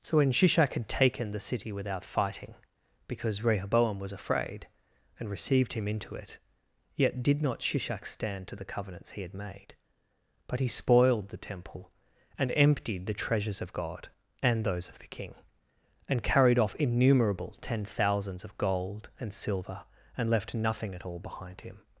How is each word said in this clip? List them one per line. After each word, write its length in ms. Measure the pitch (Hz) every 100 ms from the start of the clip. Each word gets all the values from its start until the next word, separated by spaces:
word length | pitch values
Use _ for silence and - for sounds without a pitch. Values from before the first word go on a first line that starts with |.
So 140 | - 156
when 140 | 139
Shishak 420 | 127 185 - 143
had 140 | - 113
taken 440 | - 131 - 107
the 80 | 104
city 320 | - 117 110
without 320 | 101 98 95
fighting, 520 | - - 98 - - - _ _ _ _ -
because 360 | 117 117 101
Rehoboam 560 | 117 104 98 117 117 98
was 120 | 98
afraid, 560 | 98 - - - 104 - _ _ _ _ -
and 100 | 110
received 440 | 98 - 131 127
him 140 | 113 101
into 280 | 110 -
it, 240 | - - - _ _ _ _ _
yet 260 | - 131 127
did 200 | 123 143
not 200 | 147 113
Shishak 460 | - 131 - 107 -
stand 400 | - 110 98 95
to 80 |
the 100 | 104
covenants 460 | - - 98 92 -
he 100 | -
had 140 | 90
made, 400 | 98 101 98 - - _ _ _ _ _ _ -
but 120 | 123
he 80 | 127
spoiled 600 | - - 123 127 113 98
the 80 | 98
temple, 540 | - 92 - 92 90 _ _ _ _ -
and 120 | 131
emptied 500 | - 147 143 - 95
the 80 | 98
treasures 480 | 104 - 110 104 98
of 120 | 90
God, 360 | - 82 87 - _ _ _
and 240 | 123 113
those 240 | 107 90 -
of 80 | -
the 100 | -
king, 280 | - 92 - _ _ _ _ _ _ -
and 140 | 123
carried 340 | - 135 127 120
off 160 | 107
innumerable 800 | - 135 120 131 135 110 92 - -
ten 240 | - 110
thousands 580 | 101 - 101 101 98 90
of 140 | 87 -
gold 520 | 98 92 92 104 - -
and 120 | 113
silver, 520 | - - 98 90 95 - _ _ -
and 140 | 113
left 240 | 113 -
nothing 400 | 117 110 113 104
at 100 | 90
all 140 | 92 87
behind 420 | 85 - 90 92
him. 200 | 95 98 _ _